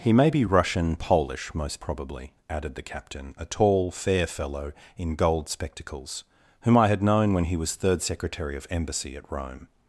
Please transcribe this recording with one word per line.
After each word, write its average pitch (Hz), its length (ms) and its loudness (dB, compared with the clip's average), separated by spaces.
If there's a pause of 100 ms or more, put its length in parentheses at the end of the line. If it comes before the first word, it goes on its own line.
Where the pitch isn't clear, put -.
"He 113 100 6
may 139 180 6
be 147 140 2
Russian 87 520 2
Polish 69 580 0
most 73 260 -6
probably," 67 520 -10 (160)
added 76 280 -6
the 73 60 -12
captain, - 540 -14
a - 80 -12
tall, 95 480 2
fair 92 340 0
fellow 71 460 -8 (240)
in 82 200 -4
gold 80 340 0
spectacles, - 760 -12 (380)
whom 117 160 6
I 110 100 6
had 101 140 2
known 104 320 4
when 87 120 2
he 87 100 -2
was 80 200 -4
third 92 260 0
secretary 76 540 -6
of 69 140 -12
Embassy 73 460 -4
at - 160 -16
Rome. 67 360 -10 (200)